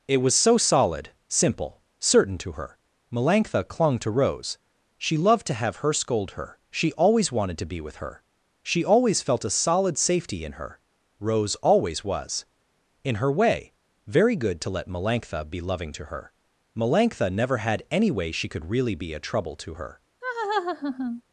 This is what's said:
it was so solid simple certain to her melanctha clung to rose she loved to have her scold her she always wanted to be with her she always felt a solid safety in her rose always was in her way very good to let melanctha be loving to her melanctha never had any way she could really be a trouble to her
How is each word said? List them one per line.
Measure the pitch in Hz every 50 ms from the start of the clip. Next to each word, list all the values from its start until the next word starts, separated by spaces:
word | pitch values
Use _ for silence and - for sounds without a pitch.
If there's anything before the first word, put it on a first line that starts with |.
| _
it | - 135
was | 131 127 131 -
so | - - 226 240
solid | 220 - - 165 139 120 90 82 73 - - _ _ _
simple | _ - - - 143 110 - 87 67 - _ _ _ _ _
certain | - - - 233 180 98 95 85
to | - 95 76
her | 82 71 - - _ _ _ _ _ _ _ 120
melanctha | 120 123 151 190 220 214 - - 107 92
clung | _ - - 165 151 131 110
to | - 110
rose | 104 131 135 95 73 62 60 - - _ _ _ _ _ _ _ _
she | _ - - 165
loved | 151 165 208 233 220 -
to | - 143
have | 107 120 110 -
her | - - 147 151
scold | - - - 127 110 98 90
her | - - 71 - - _ _ _
she | - - 170 160 -
always | - 165 202 226 233 196 -
wanted | 127 113 101 92 87
to | - -
be | 80 87 85
with | 76 76 -
her | - - 65 - - _ _ _ _ _ _ _ _ _
she | - - 175 156
always | 156 202 240 254 226 170 -
felt | - - 127 113 -
a | -
solid | - - - 170 165 185 196 185 147
safety | - - - 180 180 - - 107 82 78
in | 76 73
her | - 73 - - _ _ _ _ _ _ _ _ _
rose | 101 110 110 110 107 101 -
always | - - 156 196 202 113 87 78 - -
was | 101 90 78 65 - - - - _ _ _ _ _ _ _ _ _ _ _ _
in | 139 117
her | 98 127 139
way | 139 170 226 226 120 71 - - _ _ _ _ _ _ _
very | 107 101 151 208 247 240
good | 165 117 101 90 78
to | - 110
let | 92 87 - -
melanctha | 92 87 92 107 120 117 - - - 80 80 76
be | 85 87
loving | 85 92 92 82 87 76
to | 73 - 73
her | - - 67 - - _ _ _ _ _ _ _ _ _
melanctha | 113 113 120 147 196 233 233 - - 110 92
never | 92 101 120 127 135
had | 113 104 113 107 92 - _
any | 147 190 226 208
way | 139 98 85 82
she | 82 - - 104
could | - 85 76 82
really | 110 127 127 120 98
be | 78 90 80 78
a | 76
trouble | - - - 113 90 80 71
to | - - - 80
her | 78 71 57 - _ _ _ _ _ 494 508 480 466 427 392 427 415 349 349 330 - 285 285 254 262 262 240 233 240 _ _